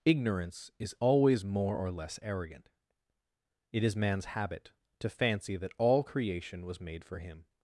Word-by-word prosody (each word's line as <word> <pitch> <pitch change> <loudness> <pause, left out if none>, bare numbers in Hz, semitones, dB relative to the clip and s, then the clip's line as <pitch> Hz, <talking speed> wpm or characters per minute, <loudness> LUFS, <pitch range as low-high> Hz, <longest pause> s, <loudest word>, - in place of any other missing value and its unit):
Ignorance 110 - +2
is - - -7
always 130 -3 +6
more 100 +1 0
or 95 -1 -3
less 80 -2 -8
arrogant. 90 -8 -7 1.0
It 110 -1 0
is 115 -2 +3
man's 100 -3 0
habit - - -6 0.3
to - - -2
fancy 105 -5 0
that 95 +1 -8
all 125 +5 +6
creation 95 - -4
was 90 0 -9
made 80 -1 -10
for 95 -1 -10
him. 85 -1 -14
100 Hz, 155 wpm, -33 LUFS, 90-115 Hz, 1.0 s, always